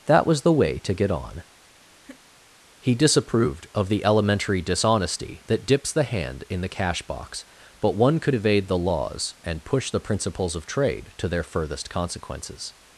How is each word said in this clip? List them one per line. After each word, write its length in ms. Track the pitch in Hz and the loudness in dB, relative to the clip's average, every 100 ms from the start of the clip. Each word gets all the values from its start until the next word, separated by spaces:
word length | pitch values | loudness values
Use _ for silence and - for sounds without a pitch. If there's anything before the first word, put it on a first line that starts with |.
That 200 | - 170 | 6 4
was 160 | - 151 | 4 2
the 120 | 170 | 4
way 260 | 156 85 65 | 4 2 0
to 140 | - | -4
get 180 | 92 98 | -2 0
on. 320 | 80 65 85 - - _ _ - - - - - - - - _ _ | -2 -6 -12 -16 -20 _ _ -20 -20 -20 -20 -20 -20 -20 -20 _ _
He 160 | 127 | 0
disapproved 720 | 120 156 147 - 117 78 - - | 4 4 4 2 0 0 -2 -6
of 140 | - 95 | -4 0
the 160 | 101 | 2
elementary 560 | 101 107 101 101 - 95 | 4 4 4 0 0 -2
dishonesty 840 | 85 87 113 110 87 - - - - | 0 0 2 2 0 -6 -10 -14 -2
that 180 | 110 | -2
dips 260 | 101 139 - | 2 0 2
the 120 | 160 | -2
hand 420 | 131 110 65 65 - | -2 -2 -4 -8 -6
in 100 | 92 | -6
the 80 | 90 | -4
cash 320 | - 92 87 | -2 -2 -2
box, 440 | - 62 60 - - - - - | -6 -10 -10 -14 -16 -20 -20 -2
but 160 | 107 92 | 0 4
one 240 | 123 160 | 4 4
could 160 | 151 | 0
evade 340 | 123 107 104 95 | 2 4 2 2
the 100 | 90 | 0
laws 580 | 87 82 57 - - - | 0 0 -4 -6 -10 -8
and 200 | 85 78 | -8 -8
push 280 | - 135 - | -2 -2 -2
the 100 | 98 | -6
principles 560 | - 104 95 87 90 | -2 -4 -4 -4 -4
of 100 | 82 | -4
trade 480 | - - 131 57 - - | -6 -2 -2 -2 -10 -8
to 100 | 90 | -4
their 160 | 85 | -2
furthest 460 | 80 90 76 71 - | -2 -4 -4 -8 -6
consequences. 840 | 92 87 - - - - - - - - | -4 -4 -6 -12 -12 -12 -14 -14 -16 -20